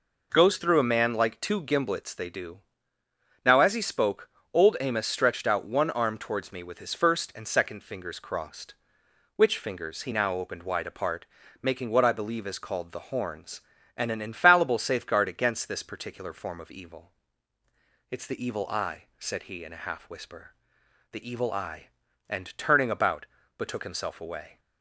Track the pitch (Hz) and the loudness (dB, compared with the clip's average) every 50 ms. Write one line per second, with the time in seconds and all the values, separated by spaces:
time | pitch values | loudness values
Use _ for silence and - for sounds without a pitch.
0 | _ _ _ _ _ _ - 156 175 196 - - - 175 170 151 127 120 117 117 | _ _ _ _ _ _ 6 6 6 6 6 2 2 4 4 4 4 4 4 4
1 | 117 120 117 110 113 113 110 _ - - 208 202 151 131 147 143 131 104 95 - | 4 2 4 2 2 2 0 _ -4 -2 -2 -2 0 0 0 0 2 0 -4 -4
2 | _ - - - 92 87 87 95 90 85 87 104 _ _ _ _ _ _ _ _ | _ -10 -10 -8 -10 -8 -8 -8 -10 -10 -12 -16 _ _ _ _ _ _ _ _
3 | _ _ _ _ _ _ _ _ _ 127 127 131 151 202 208 233 202 - - - | _ _ _ _ _ _ _ _ _ 6 8 8 8 6 4 0 -6 -4 0 2
4 | 113 104 98 - - _ _ _ _ _ - 165 185 214 - - 135 135 120 113 | 2 2 2 -2 -12 _ _ _ _ _ 4 6 6 6 6 4 -2 -2 -2 -2
5 | 107 - - - 131 123 117 - - 117 107 98 90 98 113 139 151 165 - 120 | -2 -2 0 4 2 2 2 2 0 2 2 2 0 -2 0 0 0 0 0 0
6 | 117 110 110 107 - - 110 101 92 - - 90 87 87 87 - 92 - - - | -2 -2 -2 -6 -6 -4 -4 -4 -4 -6 -12 -12 -10 -10 -12 -12 -10 -10 -2 2
7 | - 165 165 - - - - - 110 - - 135 110 - 110 101 - - 107 95 | 2 2 2 2 -4 -8 -12 -14 -10 0 0 0 0 0 -6 -14 -12 -12 -14 -10
8 | - 87 80 - - - 98 85 78 78 - - - - - _ _ _ _ _ | -10 -10 -12 -12 -8 -6 -6 -6 -6 -8 -12 -18 -18 -18 -20 _ _ _ _ _
9 | _ _ _ _ _ _ _ - 214 214 - - - 110 95 - 82 80 78 - | _ _ _ _ _ _ _ 4 4 4 4 -4 -4 -8 -8 -6 -10 -10 -10 -8
10 | - 135 113 110 101 98 90 92 90 - 90 87 87 92 90 85 85 87 _ - | -8 -4 0 0 0 0 0 -2 -4 -6 -10 -10 -6 -4 -4 -2 -4 -6 _ -4
11 | 98 87 82 85 - _ _ - - - - _ - 131 131 - 127 113 110 127 | -4 -4 -4 -6 -10 _ _ -20 -20 -20 -20 _ -4 -4 -2 -2 -4 2 4 4
12 | 123 120 110 107 104 107 117 113 98 98 92 - - - 101 90 85 85 85 85 | 4 4 2 0 -4 -6 -6 -6 -6 -8 -10 -10 -6 -4 -4 -4 -4 -6 -12 -14
13 | - - 131 127 104 87 78 78 78 - - - _ _ _ _ _ _ _ - | -10 -6 -4 -4 -4 -4 -6 -10 -14 -16 -16 -16 _ _ _ _ _ _ _ -6
14 | 120 117 113 110 110 110 110 - - 175 180 180 165 127 123 107 - - 131 120 | -4 -4 -4 -6 -6 -10 -6 6 8 8 8 8 6 2 0 -2 0 0 -2 -2
15 | - - 117 104 104 95 85 - 123 120 113 - - - 101 - - - 104 - | 0 0 2 2 2 0 0 0 0 0 0 0 -6 -6 -8 -8 -8 -12 -12 -10
16 | - 104 - - 92 87 82 - - 98 85 85 82 - 67 90 90 82 82 80 | -10 -12 -10 -10 -10 -10 -10 -8 -8 -8 -8 -8 -12 -14 -14 -16 -16 -16 -18 -20
17 | 85 _ _ _ _ _ _ _ _ _ _ _ _ _ _ _ _ _ _ _ | -20 _ _ _ _ _ _ _ _ _ _ _ _ _ _ _ _ _ _ _
18 | _ _ 131 - - - 131 - 123 123 104 107 98 - 107 107 101 87 78 - | _ _ -10 -10 -6 -8 -6 -4 -4 -4 -2 -4 -4 -2 -2 -2 -2 -2 -6 -10
19 | - _ _ _ - - - 92 - - 98 87 82 80 82 82 - 92 82 - | -16 _ _ _ -10 -8 -8 -8 -8 -10 -12 -12 -12 -12 -12 -10 -8 -8 -8 -10
20 | - _ 85 82 - _ 85 82 - - _ _ _ _ _ _ _ _ _ _ | -10 _ -14 -14 -14 _ -16 -18 -20 -20 _ _ _ _ _ _ _ _ _ _
21 | _ _ - 110 - 120 123 113 123 117 95 98 95 82 80 78 - _ _ _ | _ _ -14 -12 -10 -10 -4 -4 -4 -2 -2 -4 -4 -6 -10 -14 -18 _ _ _
22 | _ _ _ _ _ _ 107 95 92 - - - - - 151 139 131 117 107 - | _ _ _ _ _ _ -8 -8 -8 -12 -14 -8 2 4 4 4 4 0 0 2
23 | 110 95 82 73 - _ _ _ _ _ _ - 110 - - - - 101 87 - | 2 0 0 -2 -10 _ _ _ _ _ _ -10 -8 -6 -6 -8 -8 -8 -8 -6
24 | 87 85 - - 85 82 85 78 - - - _ _ _ _ _ | -8 -8 -8 -8 -10 -10 -10 -10 -10 -14 -20 _ _ _ _ _